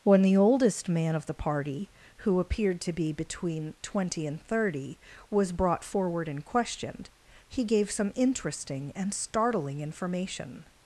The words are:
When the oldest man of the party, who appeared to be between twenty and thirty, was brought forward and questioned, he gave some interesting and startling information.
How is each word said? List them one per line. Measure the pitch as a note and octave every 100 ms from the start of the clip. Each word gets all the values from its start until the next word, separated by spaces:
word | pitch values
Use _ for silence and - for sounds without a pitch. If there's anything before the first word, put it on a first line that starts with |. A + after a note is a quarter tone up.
When | G#3+ G3
the | F#3+
oldest | G3 G3+ C4 B3 - -
man | E3 D#3+
of | D#3+ -
the |
party, | D3+ D#3+ D3 C#3+ C#3 G3 - - -
who | G#3+ F#3
appeared | F3 - G3+ F3
to | -
be | E3+ D#3
between | D3+ D#3+ - F3 D#3+ D#3 -
twenty | - G3+ F#3 -
and | D3+ D3+
thirty, | - A3+ G#3+ D3 C#3 D#3 - - -
was | G#3 F#3+
brought | F3 F#3 E3
forward | - G3+ F#3 E3+ D#3+
and | C#3+
questioned, | - A#3+ A#3 - - - - _ _ - _
he | -
gave | A3 G#3+ G3+
some | - G3+
interesting | B3+ C4 B3+ E3 - - C#3 C#3+
and | - G3
startling | - - A3+ A#3+ A3 C#3 C#3+
information. | D3+ - F3+ F3+ F#3 - - E3+ - _